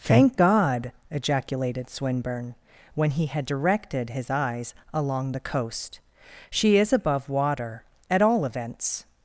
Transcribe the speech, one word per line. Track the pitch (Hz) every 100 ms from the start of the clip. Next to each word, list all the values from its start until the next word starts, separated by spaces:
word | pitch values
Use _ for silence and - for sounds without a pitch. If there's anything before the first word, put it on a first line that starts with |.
"Thank | - 233 269 -
God!" | 180 214 160 123 120 - _
ejaculated | 151 139 139 - 131 131 123 123
Swinburne, | - 135 127 123 123 120 120 _ - -
when | - 151
he | 143
had | 151 151 131
directed | 139 165 214 - 135 117
his | 123 120
eyes | 139 135 120 120 - -
along | 156 139 131 135
the | 131
coast; | - 143 113 - - - _ _ - - -
"she | - 220 202
is | 214
above | 254 160 139 139
water, | 139 143 143 117 113 _ _ _
at | 185
all | 214 233
events!" | 139 123 117 - - - - _